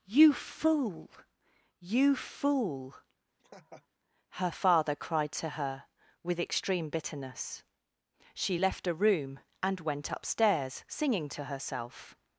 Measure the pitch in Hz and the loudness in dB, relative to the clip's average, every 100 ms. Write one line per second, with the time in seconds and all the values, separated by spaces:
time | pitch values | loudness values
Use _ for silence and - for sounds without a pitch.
0 | - 233 311 269 - - 311 311 240 160 | 0 8 8 6 -8 0 2 2 0 -4
1 | 156 - - _ _ _ _ _ 175 233 | -14 -20 -20 _ _ _ _ _ -2 4
2 | 277 269 - - 277 277 208 135 131 - | 4 4 -4 -2 0 2 0 -4 -8 -14
3 | _ _ _ _ _ 190 _ 156 _ _ | _ _ _ _ _ -20 _ -20 _ _
4 | _ _ _ - 180 - 190 170 151 147 | _ _ _ -4 -4 2 4 4 4 -4
5 | - 160 151 - 160 160 139 135 - _ | -2 -2 0 -4 -6 -4 -4 -6 -14 _
6 | _ _ 170 170 165 - - 185 156 160 | _ _ -4 -2 -2 -4 0 -2 0 -4
7 | - 147 135 123 - - _ _ _ _ | -4 -8 -8 -10 -10 -12 _ _ _ _
8 | _ _ - - - 170 185 - 180 160 | _ _ -20 -8 -2 2 0 0 -4 2
9 | 214 180 135 135 _ _ 190 185 156 143 | 4 2 -2 -10 _ _ -2 -2 -2 -4
10 | - - - - 220 160 135 - - - | -4 -6 -6 2 4 4 -2 -8 -14 -4
11 | 302 202 147 - 135 139 - 131 120 - | 0 0 -2 -6 -6 -6 -4 -6 -6 -10
12 | - - _ | -20 -20 _